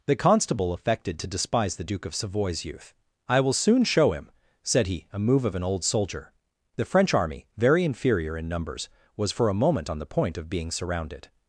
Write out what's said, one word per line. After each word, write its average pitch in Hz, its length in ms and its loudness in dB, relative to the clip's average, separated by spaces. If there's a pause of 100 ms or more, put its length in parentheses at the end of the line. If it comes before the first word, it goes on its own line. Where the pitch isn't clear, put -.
The 143 80 4
constable 117 580 2
affected 92 460 -2
to - 80 -6
despise 98 500 -2
the - 80 -8
Duke 92 240 -6
of 87 80 -8
Savoy's 104 500 -4
youth. - 300 -12 (340)
"I 127 120 4
will 135 140 2
soon 240 300 4
show 147 280 4
him," 73 180 -8 (320)
said 117 260 2
he, 92 240 -6
"a 101 60 -8
move 123 260 2
of 95 120 -2
an 90 80 -2
old 92 200 -2
soldier." 101 480 -2 (440)
The 120 100 -2
French 190 280 2
army, 80 340 -2 (100)
very 143 260 4
inferior 92 540 0
in 82 100 -6
numbers, 82 420 -6 (260)
was 104 160 -2
for 117 160 0
a 98 60 2
moment 107 360 0
on 80 120 -6
the 76 60 -8
point 117 320 -2
of 80 120 -10
being 82 200 -4
surrounded. 82 600 -6 (200)